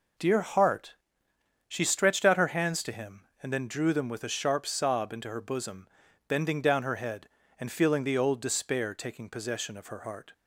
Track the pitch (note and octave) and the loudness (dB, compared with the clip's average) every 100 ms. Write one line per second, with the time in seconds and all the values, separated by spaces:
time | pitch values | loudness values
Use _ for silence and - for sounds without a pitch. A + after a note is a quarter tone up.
0 | _ _ E3+ G#3+ F#3 - F#3+ G#2+ - - | _ _ 2 2 2 4 6 4 -8 -20
1 | _ _ _ _ _ _ _ - E3 - | _ _ _ _ _ _ _ -2 -2 4
2 | G3 G3 G3 F#3 E3 E3+ E3+ D#3+ - A2+ | 4 6 4 6 2 2 -2 -2 -6 -8
3 | G#2 G2 _ _ C3+ C3 B2 C#3 D#3+ D3+ | -12 -14 _ _ -4 -4 -4 0 2 2
4 | B2+ A#2 A#2+ - D3 C#3+ - - C#3+ A#2+ | -2 -6 -6 -2 0 0 -2 -2 0 0
5 | G#2+ A2+ A2+ A2+ G#2 C3 A#2 F#2+ F#2+ _ | -2 -8 -8 -8 -4 -6 -6 -12 -18 _
6 | _ _ _ C#3 D#3+ D3+ D3 C#3 C3 A2 | _ _ _ 0 0 2 4 2 0 -4
7 | A#2+ G#2 - _ _ _ B2+ - D#3+ D3 | -6 -8 -14 _ _ _ -10 2 4 4
8 | C3+ C3 C3+ B2+ B2 - - C3 A2 G2+ | 2 2 2 0 -2 -4 -2 -2 -2 -6
9 | B2 - A2 A#2+ A2 A2+ - G2+ - G2+ | -10 -10 -12 -8 -6 -6 -6 -10 -12 -12
10 | A2+ G#2 - _ | -10 -12 -16 _